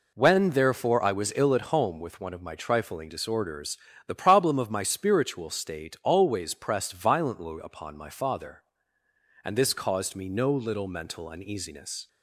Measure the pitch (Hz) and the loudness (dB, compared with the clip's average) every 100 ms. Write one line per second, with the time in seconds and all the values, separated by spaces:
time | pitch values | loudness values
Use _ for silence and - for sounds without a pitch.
0 | _ - 139 190 196 139 131 123 120 120 | _ 4 6 8 4 4 4 4 2 4
1 | 101 98 104 - 143 127 - 160 110 80 | 4 0 -2 2 4 4 2 0 0 -4
2 | 85 - 92 90 90 80 - 117 - 85 | -10 -8 -10 -8 -10 -10 0 0 0 -10
3 | 80 82 - 113 90 76 73 - - - | -10 -8 -4 -2 -4 -8 -10 -12 -14 -20
4 | - 95 185 196 175 139 113 107 95 - | -10 2 6 6 6 0 -2 -4 -4 -2
5 | 202 190 127 - 80 - - 78 78 - | 2 2 2 -6 -8 -8 -8 -10 -12 -4
6 | 127 180 185 104 82 - - 104 - 90 | 2 4 4 2 -4 -8 -2 -2 -4 0
7 | 107 151 151 104 82 80 80 - 78 73 | 2 2 0 -4 -8 -10 -12 -12 -14 -12
8 | 76 - 135 98 73 67 _ _ _ _ | -14 -4 -4 -4 -8 -18 _ _ _ _
9 | _ _ _ _ - 107 135 - - 95 | _ _ _ _ -4 0 0 0 0 0
10 | 95 98 95 98 131 143 113 104 95 87 | -2 -6 -4 0 0 0 -2 -4 -4 -8
11 | 82 - 80 82 98 101 85 73 - - | -8 -10 -12 -12 -8 -8 -8 -12 -12 -12
12 | - _ | -14 _